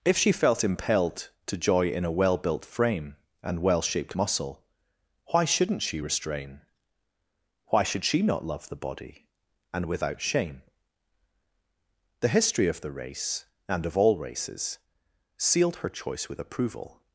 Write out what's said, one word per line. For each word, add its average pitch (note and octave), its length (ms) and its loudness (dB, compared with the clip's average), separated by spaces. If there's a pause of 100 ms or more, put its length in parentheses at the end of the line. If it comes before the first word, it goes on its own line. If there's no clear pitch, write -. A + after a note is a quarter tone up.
If F3+ 140 4
she - 140 4
felt B2 320 4
impelled F#2 640 2 (160)
to - 120 -4
joy F2+ 340 4
in F2 140 -2
a E2+ 60 0
well F#2 260 4
built D#2+ 280 -2
frame F2 520 -2 (260)
and F2 180 -4
well E2+ 220 4
shaped - 340 -4
muscle, E2+ 480 -2 (640)
why E3+ 180 2
shouldn't F#3 380 0
she - 180 -4
restrain? C#2+ 640 -6 (1080)
Why G#2+ 140 4
should F#2+ 220 -2
she F3 180 2
not D3 220 0
love D2+ 240 -6
the - 80 -10
body, - 520 -10 (440)
and F2 140 -4
without D#2+ 340 -4
shame? D#2+ 420 -4 (1600)
The A#2+ 80 2
history A2+ 400 2
of E2 140 -4
the D2+ 100 -8
race, - 540 -8 (220)
and E2+ 180 -2
of E2 100 -2
all G2+ 220 6
races, - 600 -8 (600)
sealed F3 400 2
her - 120 -4
choice - 380 -8
with - 120 -8
approval. - 640 -6 (120)